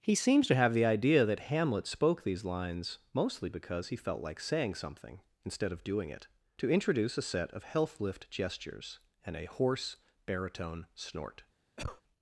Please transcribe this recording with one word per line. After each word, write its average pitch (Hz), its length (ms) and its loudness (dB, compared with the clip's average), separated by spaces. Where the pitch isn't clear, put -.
He 220 120 4
seems 269 320 6
to 147 80 6
have 123 180 6
the 113 120 6
idea 117 400 6
that 104 260 -2
Hamlet 147 340 2
spoke - 380 2
these 95 200 -2
lines 90 540 -4
mostly 143 360 -2
because 87 400 -6
he 120 80 -4
felt 80 260 -4
like 80 160 -8
saying 131 360 -2
something - 460 -12
instead 95 300 -4
of 85 100 -10
doing 98 260 -2
it - 200 -12
to 123 120 0
introduce 139 460 2
a - 60 -4
set 85 280 -4
of - 140 -10
health - 340 -2
lift - 320 -6
gestures - 720 -8
and 85 100 -8
a 80 120 -8
hoarse, - 500 -2
baritone 90 680 -4
snort. - 480 -10